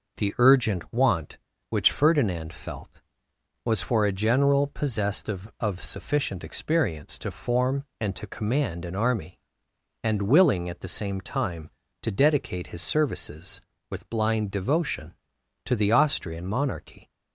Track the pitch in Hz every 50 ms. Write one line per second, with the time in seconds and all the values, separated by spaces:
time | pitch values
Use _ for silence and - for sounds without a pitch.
0 | _ _ _ - 104 101 - - 120 131 139 131 - 110 98 90 - - - 117
1 | 131 123 95 82 82 - - _ _ _ _ _ _ _ - 104 - - - -
2 | 143 156 165 151 120 98 90 82 80 82 - - - 87 76 71 - - _ -
3 | _ _ _ _ _ _ _ _ _ _ _ _ _ 117 113 - - - 123 110
4 | 104 101 98 95 104 110 120 135 143 139 143 139 143 143 _ - 151 139 113 107
5 | 101 104 101 - - - 101 92 92 110 _ _ 117 104 92 92 - - - 104
6 | - - 147 147 - - 101 85 - 90 - - - - 160 170 135 92 80 76
7 | 73 - - - - 104 - - - - 120 123 123 131 139 139 139 _ _ _
8 | 113 101 92 - - - - - 110 104 123 147 143 92 80 85 85 87 90 98
9 | 110 123 123 101 78 85 - _ _ _ _ _ _ _ _ _ _ _ _ _
10 | - 113 110 101 98 101 131 170 190 147 101 90 87 90 87 - - 90 - -
11 | 107 98 98 95 - - - 135 123 92 85 82 80 - _ _ _ _ _ _
12 | - 117 98 101 139 151 156 - - - 92 90 85 - - 87 - - - 151
13 | 151 123 95 - - - 80 78 82 - - - _ _ _ _ _ _ 98 95
14 | - _ - 110 107 110 113 110 107 98 92 98 92 110 143 170 165 - - -
15 | 78 82 - _ _ _ _ _ _ _ _ _ _ - 123 101 104 101 110 131
16 | 151 147 - - - 82 82 82 87 95 104 123 147 135 87 76 _ - - -
17 | - _ _ _ _ _